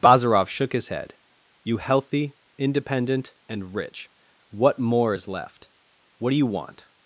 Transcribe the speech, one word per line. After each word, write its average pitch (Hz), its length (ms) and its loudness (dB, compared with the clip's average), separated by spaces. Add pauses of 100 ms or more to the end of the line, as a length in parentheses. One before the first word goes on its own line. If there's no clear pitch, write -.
Bazarov 117 460 6
shook - 260 -4
his 120 140 -4
head; - 260 -10 (500)
"You 113 140 -2
healthy, 139 580 -2 (220)
independent 135 760 -2 (140)
and 98 280 -10
rich; - 340 -10 (400)
what 120 300 2
more 117 340 2
is 92 160 -4
left? - 420 -10 (500)
What 120 100 -2
do 135 80 2
you 147 80 2
want?" 98 420 -6 (200)